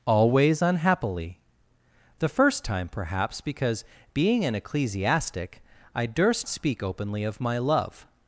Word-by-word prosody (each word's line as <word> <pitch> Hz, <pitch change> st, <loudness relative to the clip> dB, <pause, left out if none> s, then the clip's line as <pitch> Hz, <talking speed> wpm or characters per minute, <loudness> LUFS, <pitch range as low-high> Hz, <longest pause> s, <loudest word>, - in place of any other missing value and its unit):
"Always 135 Hz, +9 st, +5 dB
unhappily. 165 Hz, -, +1 dB, 0.8 s
The 160 Hz, -, +1 dB
first 270 Hz, -, +3 dB
time, 95 Hz, -5 st, -3 dB
perhaps, 95 Hz, +2 st, -4 dB
because, 120 Hz, -6 st, -3 dB, 0.3 s
being 205 Hz, -, +3 dB
an 115 Hz, -, -1 dB
ecclesiastic, 105 Hz, -, -2 dB, 0.3 s
I 120 Hz, 0 st, -1 dB
durst 230 Hz, -, +2 dB
speak 135 Hz, -10 st, -3 dB
openly 105 Hz, +2 st, -4 dB
of 110 Hz, +1 st, -5 dB
my 120 Hz, -1 st, -1 dB
love. 150 Hz, +5 st, -1 dB
120 Hz, 125 wpm, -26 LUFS, 105-160 Hz, 0.8 s, Always